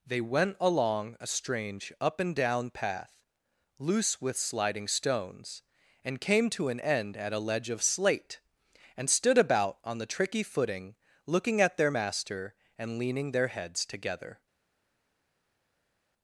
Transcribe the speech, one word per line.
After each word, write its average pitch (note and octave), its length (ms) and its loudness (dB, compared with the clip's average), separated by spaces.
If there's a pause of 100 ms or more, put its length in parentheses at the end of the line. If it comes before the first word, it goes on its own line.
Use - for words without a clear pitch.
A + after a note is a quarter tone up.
They B2 160 -2
went D3 380 2
along A#2 600 2
a B2 80 -10
strange G#2+ 720 -4
up D3+ 180 0
and F3+ 160 -2
down B2 360 0
path, - 520 -6 (560)
loose G3 400 0
with C3 180 -2
sliding G#2 500 -2
stones, G2 760 -2 (420)
and C3 180 -6
came A3 300 4
to D3 180 -2
an A#2+ 100 -4
end A2 360 0
at G#2 180 -4
a G#2+ 60 0
ledge A2 300 -2
of A2+ 140 -2
slate, - 580 0 (560)
and C3+ 120 -4
stood A#3+ 280 6
about A2+ 460 4
on A#2 160 -4
the A2 80 -4
tricky G3+ 360 -2
footing G2+ 520 -2 (320)
looking G3+ 340 2
at F#3 160 4
their D3 140 4
master G2+ 640 -2 (240)
and A2+ 200 -6
leaning B2+ 340 -2
their B2+ 160 2
heads F2 360 -6
together. - 560 -8 (1800)